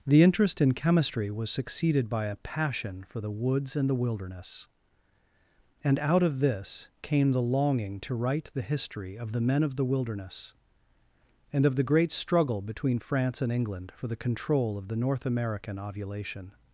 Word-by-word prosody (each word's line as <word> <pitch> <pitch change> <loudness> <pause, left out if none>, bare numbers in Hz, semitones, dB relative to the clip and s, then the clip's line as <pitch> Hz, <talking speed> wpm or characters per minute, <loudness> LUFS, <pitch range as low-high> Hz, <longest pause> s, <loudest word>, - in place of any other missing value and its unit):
The 150 +3 +10
interest 185 0 +5
in 135 -3 +7
chemistry 135 -7 +2
was 110 +1 -3
succeeded 135 -1 +1
by 110 -2 -1
a 105 -1 -4
passion 115 -9 -4
for 115 +4 -9
the 105 - -5
woods 130 +6 -1
and 140 -2 +2
the 135 - +2
wilderness, 100 -7 -5 1.2
and 140 -1 +3
out 170 +5 +4
of 150 -6 +1
this 120 -9 -1
came 140 -2 +3
the 130 - +2
longing 125 -5 0
to 125 - -4
write 130 +6 -1
the 135 -4 -3
history 105 -9 -4
of 115 0 -8
the 120 +1 -1
men 130 +5 +3
of 150 -4 0
the 135 0 0
wilderness, 115 -8 -4 1.0
and 145 0 +5
of 135 - +1
the 140 - +3
great 155 +4 +4
struggle 155 - +2
between 110 +5 -1
France 130 +1 -1
and 120 - 0
England 100 -7 -3
for 125 - -7
the 115 - -4
control 120 -1 -1
of 95 -1 -10
the 110 - -5
North 130 +3 -1
American 115 -4 -3
ovulation. 100 -1 -8
125 Hz, 175 wpm, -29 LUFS, 105-140 Hz, 1.2 s, The